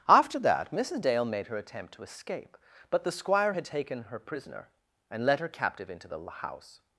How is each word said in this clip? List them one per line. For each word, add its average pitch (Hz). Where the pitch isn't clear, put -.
After 285
that 135
Missus 233
Dale 120
made 104
her 110
attempt 101
to 107
escape; -
but 180
the 175
squire 202
had 175
taken 135
her 107
prisoner, -
and 113
led 139
her 165
captive 101
into 87
the 80
house. -